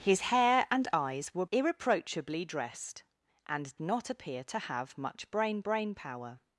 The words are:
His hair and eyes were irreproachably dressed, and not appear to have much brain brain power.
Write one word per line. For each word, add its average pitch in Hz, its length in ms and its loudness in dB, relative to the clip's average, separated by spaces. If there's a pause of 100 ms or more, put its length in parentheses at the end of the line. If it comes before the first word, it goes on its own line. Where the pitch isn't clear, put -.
His 190 180 6
hair 247 500 6
and 262 200 2
eyes 139 440 -2
were 180 160 2
irreproachably 196 920 0
dressed, 139 600 -6 (420)
and 147 320 -6
not 196 300 -2
appear 135 360 -6
to - 140 -6
have 131 380 -4
much - 340 -8
brain 214 320 0
brain 214 320 -2
power. 123 460 -10 (180)